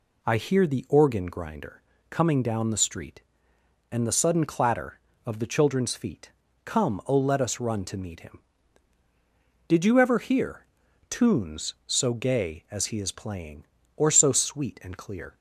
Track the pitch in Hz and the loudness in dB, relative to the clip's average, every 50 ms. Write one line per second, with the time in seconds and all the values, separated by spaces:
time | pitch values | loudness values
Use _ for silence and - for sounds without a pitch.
0 | _ _ _ _ _ - 113 113 - - 190 196 190 156 139 123 - _ 147 143 | _ _ _ _ _ 0 0 0 0 2 4 4 4 4 0 -4 -2 _ 6 6
1 | 151 139 110 101 90 87 - 92 85 78 78 73 - - - - _ _ _ _ | 6 6 2 -2 -4 -4 -8 -8 -8 -8 -10 -12 -14 -14 -16 -20 _ _ _ _
2 | _ _ - - 165 165 151 135 117 117 110 110 113 113 110 101 - - - 98 | _ _ 0 2 2 4 4 2 2 0 -2 0 -2 -2 0 0 -2 -2 -2 -10
3 | 76 - _ - _ _ _ _ _ _ _ _ _ _ _ _ _ _ - 120 | -12 -12 _ -20 _ _ _ _ _ _ _ _ _ _ _ _ _ _ -4 -2
4 | 117 113 107 - - 170 170 170 151 - - - 135 120 113 82 67 67 - _ | -2 0 0 2 2 2 2 2 0 0 0 0 2 2 2 0 -4 -12 -14 _
5 | _ _ _ _ _ 123 107 110 117 - - - 151 143 135 131 123 110 - - | _ _ _ _ _ -10 -6 -6 -6 -2 2 2 2 4 2 0 -2 -2 -4 -8
6 | - 98 73 _ - - _ _ _ _ _ _ _ - - 226 208 143 104 90 | -8 -10 -10 _ -20 -20 _ _ _ _ _ _ _ -2 0 0 0 0 -2 -4
7 | - - 139 139 135 135 139 135 131 113 - - 123 117 113 104 92 - - 98 | -2 0 0 2 2 2 0 0 0 -4 -4 -4 -4 -4 -4 -4 -6 -8 -8 -8
8 | 92 87 82 - - - - - _ _ _ _ _ _ _ _ _ _ _ _ | -8 -10 -12 -16 -18 -20 -20 -20 _ _ _ _ _ _ _ _ _ _ _ _
9 | _ _ _ _ _ _ _ _ _ _ _ _ _ _ 165 165 170 214 240 254 | _ _ _ _ _ _ _ _ _ _ _ _ _ _ 0 2 4 4 6 6
10 | 254 240 247 208 - - 262 262 107 71 - - _ _ _ _ _ _ _ _ | 4 4 2 -2 0 0 -2 0 0 -4 -8 -16 _ _ _ _ _ _ _ _
11 | _ _ - - 240 240 208 131 92 78 78 80 - - - _ _ - - - | _ _ 0 2 4 4 4 2 0 -4 -8 -10 -10 -10 -12 _ _ -4 -4 -2
12 | - 123 120 110 104 127 131 120 95 82 78 82 _ _ 107 101 - - 117 107 | 0 -2 -2 -2 -2 0 0 0 -2 -2 -6 -12 _ _ -6 -6 -6 -4 -4 -6
13 | 98 92 - - - 110 104 92 82 78 73 73 - _ _ _ _ _ _ - | -6 -6 -10 -10 -10 -8 -8 -8 -10 -12 -16 -18 -20 _ _ _ _ _ _ 0
14 | 147 156 - - - 139 123 - - - - 139 147 107 - - - 92 90 - | 2 4 6 6 4 4 2 0 -2 -2 -6 -6 -8 -8 -8 -12 -14 -14 -14 -14
15 | - - 101 85 69 71 _ _ | -12 -12 -12 -12 -12 -14 _ _